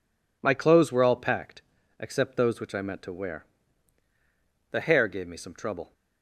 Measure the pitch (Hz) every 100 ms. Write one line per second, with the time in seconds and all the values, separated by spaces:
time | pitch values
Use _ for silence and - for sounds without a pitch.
0 | _ _ _ _ 135 135 156 165 160 123
1 | 127 120 - 107 - - _ _ _ _
2 | 113 - 127 - 120 110 110 101 98 90
3 | - 87 95 78 _ _ _ _ _ _
4 | _ _ _ _ _ _ _ 117 156 156
5 | 110 95 87 82 92 82 113 87 78 _
6 | _ _